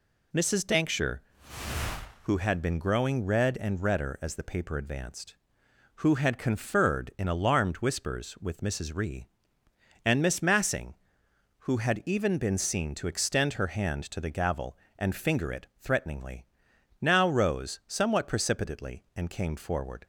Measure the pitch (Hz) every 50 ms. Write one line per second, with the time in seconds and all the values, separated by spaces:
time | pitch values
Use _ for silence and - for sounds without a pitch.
0 | _ _ _ _ _ _ - 156 175 - 214 196 - - - 160 160 151 - -
1 | 78 64 62 - _ _ _ _ - - - - - - - - - - - -
2 | - - - - - - 101 90 90 110 98 85 80 85 85 82 85 95 104 117
3 | 127 131 139 131 101 92 104 113 123 127 127 - - 104 98 87 95 104 101 78
4 | 71 67 - - - 82 - - - - - 90 85 - 80 71 69 67 73 67
5 | 62 60 - - - - - _ _ _ _ _ _ _ _ _ _ _ _ -
6 | - 156 156 127 147 135 120 - - 127 107 - - - - 202 180 101 71 64
7 | 64 - - - 98 90 85 85 95 113 143 139 107 92 82 - 113 131 - -
8 | - 73 64 60 58 - - - - 90 78 - - 104 - - 85 76 76 90
9 | 107 87 67 64 62 _ _ _ _ _ _ _ _ _ _ _ _ _ _ _
10 | _ 113 117 135 156 180 - - 165 170 202 208 190 - - 65 60 62 - _
11 | _ _ _ _ _ _ _ _ _ _ _ _ - - 131 117 113 123 113 113
12 | - - 190 208 208 208 185 156 - 104 95 95 - - - 98 80 76 73 -
13 | - 87 - - - - - 139 139 143 - - 101 87 - 107 101 87 71 71
14 | 76 - - - 80 82 71 92 87 90 85 71 64 64 - _ _ _ _ -
15 | 101 98 92 - - 156 160 131 82 67 62 65 - _ _ _ - - 131 -
16 | - 82 73 67 64 65 65 64 - _ _ _ _ _ _ _ _ _ _ _
17 | 131 151 180 185 185 180 147 123 104 85 69 64 65 64 - - _ _ - -
18 | 196 226 220 180 - - - 110 - - 117 - - 80 73 - 71 65 62 -
19 | _ _ _ 90 87 85 - - 92 82 78 76 - - 87 73 67 64 62 58
20 | -